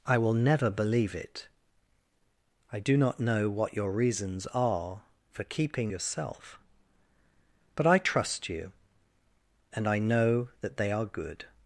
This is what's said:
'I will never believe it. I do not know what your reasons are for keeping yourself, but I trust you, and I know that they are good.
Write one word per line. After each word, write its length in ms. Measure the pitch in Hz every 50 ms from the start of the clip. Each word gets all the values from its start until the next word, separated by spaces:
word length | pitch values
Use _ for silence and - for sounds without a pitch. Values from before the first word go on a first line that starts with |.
| _
'I 120 | - 127
will 160 | 117 113 113 113
never 360 | 117 120 135 156 147 131 110
believe 440 | 98 107 107 107 113 120 110 95 87
it. 320 | 82 - - _ - - - _ _ _ _ _ _ _ _ _ _ _ _ _ _ _ _ _ _ _ _ _ _ _ _
I 80 | - 107
do 180 | 98 135 135
not 220 | 143 139 123 - -
know 300 | 117 117 113 107 104 107
what 260 | 101 104 110 - -
your 160 | 104 101 98
reasons 560 | 95 110 123 123 110 101 101 95 92 92 95 - -
are 480 | 123 123 120 101 85 85 90 95 104 - _ _ _ _ _
for 120 | _ - 101
keeping 500 | _ - - 156 147 - - 117 107
yourself, 720 | 98 90 - - - 160 151 - - - - - - - _ _ _ _ _ _ _ _ _ _ _ _ _ _ _ _ _ _ _ _ _ _ _
but 100 | - 151
I 120 | 165 180
trust 520 | 190 185 - - 131 - - - - - -
you, 220 | 87 80 85 92 - _ _ _ _ _ _ _ _ _ _ _ _ _ _ _ _ _ _ _
and 160 | - 117 104
I 100 | 107 104
know 520 | 104 107 110 117 117 113 117 117 120 123 123 - _
that 180 | - 101 -
they 140 | - 104 101
are 140 | 104 107 113
good. 400 | 101 - - 78 76 82 - - - _ _ _